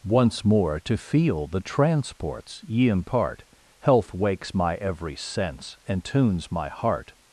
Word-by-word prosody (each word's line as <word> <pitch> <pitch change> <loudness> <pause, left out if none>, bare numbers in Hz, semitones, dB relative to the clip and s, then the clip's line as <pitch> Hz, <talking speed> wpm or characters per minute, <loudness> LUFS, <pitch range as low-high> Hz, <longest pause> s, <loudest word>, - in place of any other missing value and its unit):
Once 115 +2 +3
more, 100 -8 +3
to 90 +7 -1
feel 145 - +1
the 95 - -3
transports 140 - -1
ye 120 +3 +3
impart, 95 -7 0 0.4
Health - - +4
wakes 95 0 -2
my 85 -3 +1
every 85 -7 -6
sense - - -5
and 95 -2 -3
tunes 105 - +1
my - - -4
heart. - - -3
100 Hz, 140 wpm, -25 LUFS, 85-120 Hz, 0.4 s, Health